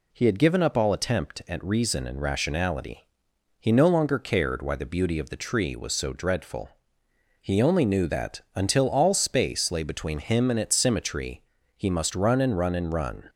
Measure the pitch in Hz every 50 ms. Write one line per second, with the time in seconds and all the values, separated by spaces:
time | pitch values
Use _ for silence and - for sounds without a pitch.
0 | _ _ _ - 123 113 98 101 147 165 170 185 170 147 - 120 107 104 92 -
1 | - - 123 98 78 - - - - - 87 - - 90 104 113 117 107 - 71
2 | 62 62 64 69 71 71 69 - - 73 71 82 90 90 80 67 64 - 50 -
3 | _ _ _ _ _ _ _ _ _ _ _ _ _ 113 110 123 151 180 180 165
4 | 156 139 143 127 - - 117 95 76 65 65 65 69 69 71 69 73 65 85 87
5 | 92 87 82 78 69 64 - - - - - 117 92 71 62 58 - 60 - -
6 | - 71 64 - 85 90 92 82 - - - 60 50 - _ _ _ _ _ _
7 | _ _ _ _ _ _ _ _ _ - 98 101 120 156 185 185 139 104 98 98
8 | 90 73 - 64 58 52 - - _ _ _ - 98 98 - 135 135 123 - 135
9 | 156 190 196 - - - - 135 101 67 62 - - - 87 80 78 73 76 -
10 | - 80 78 73 - - 110 117 123 127 120 113 107 - - - - 127 113 85
11 | - - - 76 65 62 62 - _ _ _ _ _ _ _ _ - 98 90 82
12 | 80 - - 92 98 113 123 131 135 131 107 85 87 90 87 87 87 82 80 82
13 | 71 62 52 50 - - _